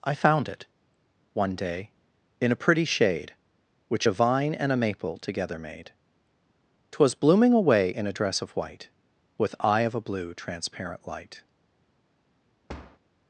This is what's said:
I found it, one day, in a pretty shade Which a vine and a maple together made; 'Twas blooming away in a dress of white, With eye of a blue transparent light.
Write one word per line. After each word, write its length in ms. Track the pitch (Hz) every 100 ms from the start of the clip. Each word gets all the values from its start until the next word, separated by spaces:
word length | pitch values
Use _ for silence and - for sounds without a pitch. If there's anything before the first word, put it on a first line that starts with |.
I 120 | 139
found 340 | 147 156 151 110
it, 160 | - - _ _ _ _ _ _
one 220 | 110 95
day, 360 | 92 92 87 104 _ _ _ _ _
in 120 | 120
a 40 |
pretty 300 | 123 - 165
shade 500 | 165 - 107 82 - - _ _ _ _ _
Which 200 | 113
a 60 | 117
vine 440 | 95 120 131 147
and 160 | 160 139
a 60 | 127
maple 400 | 113 98 87 87
together 420 | - 101 87 82
made; 340 | 80 80 - _ _ _ _ _ _ _ _ _ _
'Twas 240 | - 139
blooming 380 | - 147 190 247
away 360 | 240 170 110 92
in 200 | - 104
a 60 |
dress 300 | 95 101 -
of 140 | 95 -
white, 340 | 78 76 - _ _ _ _ -
With 160 | 107 -
eye 220 | 107 107
of 120 | 117
a 60 | 113
blue 340 | 107 98 85
transparent 720 | 85 - 85 - - 90 - -
light. 380 | 80 101 - _ _ _ _ _ _ _ _ _ _ _ _ _ - - _ _ _